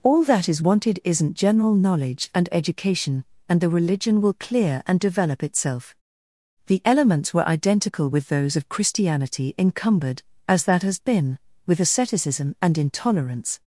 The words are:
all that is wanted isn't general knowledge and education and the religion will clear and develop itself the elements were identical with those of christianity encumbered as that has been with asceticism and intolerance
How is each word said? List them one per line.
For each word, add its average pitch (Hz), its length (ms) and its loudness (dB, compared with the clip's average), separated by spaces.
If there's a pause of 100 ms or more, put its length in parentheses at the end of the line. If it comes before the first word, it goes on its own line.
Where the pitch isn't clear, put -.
all 302 200 4
that 233 260 2
is 156 140 -2
wanted 196 420 0
isn't 160 320 0
general 220 400 2
knowledge 165 580 0
and 180 200 0
education 170 720 -2 (240)
and 175 100 2
the 170 100 2
religion 196 520 0
will 202 120 2
clear 185 540 -2
and 185 140 2
develop 180 420 -2
itself 135 540 -6 (720)
the 190 180 2
elements 233 500 2
were 165 140 2
identical 170 600 0
with 143 200 -2
those 143 260 0
of 151 140 -4
christianity 151 920 -2
encumbered 185 640 0 (240)
as 185 180 2
that 180 180 2
has 190 180 -4
been 147 380 0 (280)
with 180 140 0
asceticism 151 800 -2
and 165 180 2
intolerance 143 800 -4 (180)